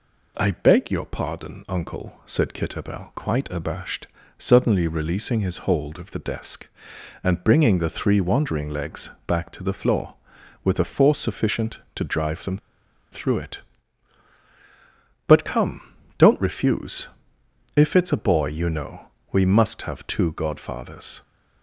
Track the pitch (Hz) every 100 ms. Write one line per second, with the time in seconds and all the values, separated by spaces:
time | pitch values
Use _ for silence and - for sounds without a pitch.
0 | _ _ _ - 101 - 127 233 - 87
1 | - - 76 82 - - - 92 - -
2 | - - - - 78 - - - - -
3 | 92 - - 120 - 90 82 87 - -
4 | - _ - _ - 123 123 98 85 80
5 | 78 95 - 113 95 - - 82 80 -
6 | 82 78 - 64 - - - _ - -
7 | - - 92 87 - 147 139 92 82 -
8 | 104 101 87 117 151 76 73 73 76 -
9 | - - - 85 - - 95 - 123 107
10 | - - _ - - - 95 92 87 -
11 | 143 147 - - 107 - 110 - _ -
12 | 82 80 78 80 - 95 _ _ _ _
13 | _ - - 107 71 - - _ _ _
14 | _ _ _ _ _ _ - _ _ _
15 | _ _ - 151 - 240 143 65 - -
16 | - _ 180 - 95 - 131 113 98 -
17 | - - _ _ _ _ _ - 151 185
18 | 180 127 - 82 73 76 85 78 69 87
19 | - _ _ 98 95 104 107 - - 71
20 | - - 87 76 78 76 - 62 - 80
21 | - - _ _ _ _